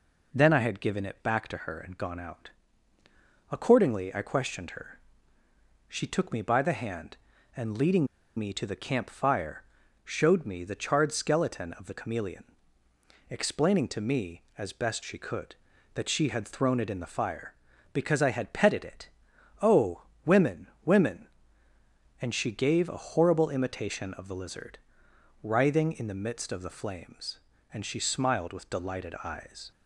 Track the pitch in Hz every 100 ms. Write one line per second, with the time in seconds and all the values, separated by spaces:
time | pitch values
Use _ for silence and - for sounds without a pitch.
0 | _ _ _ 123 151 151 117 98 110 101
1 | 98 - 113 110 - 87 - 80 95 90
2 | 92 87 85 82 - _ _ _ _ _
3 | _ _ _ _ _ - - 247 170 104
4 | 92 98 - 139 131 - 87 - - -
5 | _ _ _ _ _ _ _ _ _ -
6 | 139 - 185 117 101 120 147 120 117 85
7 | 80 - _ _ _ - 113 107 151 185
8 | 139 _ _ 117 104 - 107 - - 131
9 | - - 135 120 78 - - _ _ _
10 | - - 156 185 113 87 90 101 - 143
11 | 151 - - 156 147 - 85 - 101 -
12 | 113 117 98 82 - _ _ _ _ _
13 | _ _ _ 127 - - 160 202 113 -
14 | 107 139 90 85 _ - 98 - 117 -
15 | - - - 110 - - _ _ _ -
16 | - - 147 117 104 - 131 123 107 95
17 | 85 - 104 78 - _ _ _ _ 147
18 | - 147 143 117 107 - 208 113 85 -
19 | - _ _ _ _ - 214 185 98 85
20 | - _ 147 196 143 87 - _ - 202
21 | 135 85 - _ _ _ _ _ _ _
22 | _ _ 123 - 127 101 131 165 170 -
23 | - - 170 160 156 139 127 - 104 -
24 | 95 95 95 92 90 - - - _ _
25 | _ _ _ _ 110 113 143 151 160 160
26 | 110 98 107 117 - 92 90 - 107 90
27 | - - - - _ _ _ 117 98 113
28 | - - 131 117 85 95 - 95 92 92
29 | 87 - 85 78 - - - _